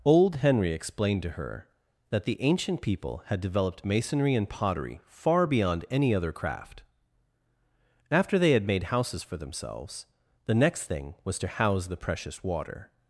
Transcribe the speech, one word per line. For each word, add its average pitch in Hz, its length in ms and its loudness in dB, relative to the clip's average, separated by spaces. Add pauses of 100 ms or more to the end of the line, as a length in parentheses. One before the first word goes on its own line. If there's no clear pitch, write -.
Old 165 340 6
Henry 120 360 4
explained 101 480 -2
to 85 100 -6
her 60 380 -8 (440)
that 104 120 -2
the - 180 -4
Ancient 165 400 0
People 73 460 -4
had 98 140 -2
developed 95 440 -2
masonry 135 480 0
and 104 160 0
pottery 73 560 -4
far 175 400 0
beyond 98 460 0
any 131 240 2
other 85 180 0
craft. - 520 -8 (1300)
After 190 260 2
they 175 140 6
had 110 120 4
made 98 200 0
houses 123 400 -2
for 87 140 -8
themselves, 64 680 -10 (400)
the 110 80 0
next 139 300 2
thing 71 320 -6 (100)
was 92 140 -4
to 92 100 -4
house 95 400 0
the 90 80 -6
precious - 480 -8
water. - 480 -8 (180)